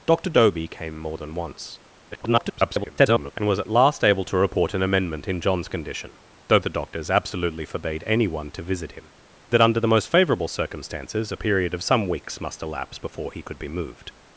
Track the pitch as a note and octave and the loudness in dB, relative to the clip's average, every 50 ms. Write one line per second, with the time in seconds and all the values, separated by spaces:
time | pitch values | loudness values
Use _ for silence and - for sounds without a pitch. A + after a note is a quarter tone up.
0 | _ - E3 - - F#3 D3 C3 A#2 G#2+ E2+ E2+ E2 D#2+ - - E2 D#2+ D#2 D#2+ | _ 2 2 2 2 2 4 6 6 6 4 2 -8 -8 -8 -10 -8 -8 -8 -6
1 | D#2+ D#2 D#2 D2+ D2+ D2+ D#2+ F2 E2+ D2+ C2 - - - - - - - _ _ | -6 -6 -6 -6 -8 -8 -6 -6 -6 -6 -10 -12 -14 -16 -16 -18 -20 -20 _ _
2 | _ - - - - A#2 A#2+ A#2 - - - - G2 - - G#2 G2+ - - - | _ -18 -16 -8 -2 2 2 2 0 -2 -2 -2 -2 0 0 -6 -6 -6 2 2
3 | C#3 B2+ A#2 A#2 - - - - G#2 G#2 G2 G2+ G2 - G#2+ A#2 B2+ D3 C#3+ - | 4 4 4 2 2 -4 -6 -2 0 2 2 0 0 2 4 6 6 6 4 4
4 | - G#2+ G2+ F#2+ F#2 - - F#2 G2 F#2+ - F#2+ F2 E2 - F#2+ F#2+ F#2+ G2 F#2+ | 4 4 4 2 0 0 2 2 2 2 4 2 2 2 2 0 2 2 2 2
5 | F#2+ E2+ D#2+ D#2 D2+ G2+ F#2 F2 E2+ G2 F#2 F2+ E2 - - F2 D2 D2 C#2 - | 0 0 -4 -6 -4 -4 -4 0 0 0 0 0 -2 -4 -6 -8 -6 -8 -10 -10
6 | - - - - - _ _ _ - - A2+ G2+ F2+ F#2 D#2+ E2 D2 - - E2 | -12 -14 -18 -20 -20 _ _ _ 2 4 4 4 4 2 -4 -4 -6 -4 -8 -8
7 | D2+ F2 F#2 G2+ - - - F2+ F2 E2+ D#2+ D#2+ D#2 - - E2+ D#2+ E2 D#2 D#2+ | -2 2 2 2 2 0 -4 -2 -2 -2 -2 -4 -8 -6 -8 -6 -4 -4 -4 -4
8 | - - A2 A#2 A2+ F2+ D#2+ D#2 D2 D2 - - E2+ F2+ F#2+ F2 E2 D2 - - | -2 0 2 2 2 0 0 -4 -6 -8 -10 -10 -4 -4 -4 -4 -4 -10 -12 -16
9 | - - _ _ _ _ - _ _ _ A#2+ A2+ A2+ A2+ A2 A#2 G#2+ A2+ A2+ A2 | -20 -20 _ _ _ _ -20 _ _ _ 4 6 6 6 4 2 4 4 4 4
10 | - - - F3 F#3+ D#3 B2 F#2 E2 E2 - - E2 - - D2+ C#2 - - D2+ | 2 4 2 2 4 4 2 -2 -2 -6 -4 -6 -6 -6 -6 -12 -10 -10 -10 -10
11 | C2+ - - G#2+ A2+ G2+ F#2+ - - A2 G2+ F#2+ F#2 E2+ F2 F2+ - - C3+ A#2 | -10 -6 -4 -4 -4 -4 -8 -4 0 0 2 2 2 0 -2 -4 0 2 2 2
12 | G#2 F#2 F2 - - - - - - D2+ - - E2+ D#2+ D#2 C2+ C2+ - - - | 2 0 -4 -4 -6 -12 -10 -8 -8 -8 -8 -8 -8 -8 -6 -8 -8 -10 -12 -10
13 | - E2+ - - D#2 C#2 - E2 D#2 - - - - C#2+ D#2+ F2 E2 C2 B1 - | -10 -10 -8 -8 -8 -8 -8 -10 -12 -12 -10 -10 -8 -6 -6 -6 -6 -6 -10 -16
14 | - - - _ _ _ _ | -20 -20 -20 _ _ _ _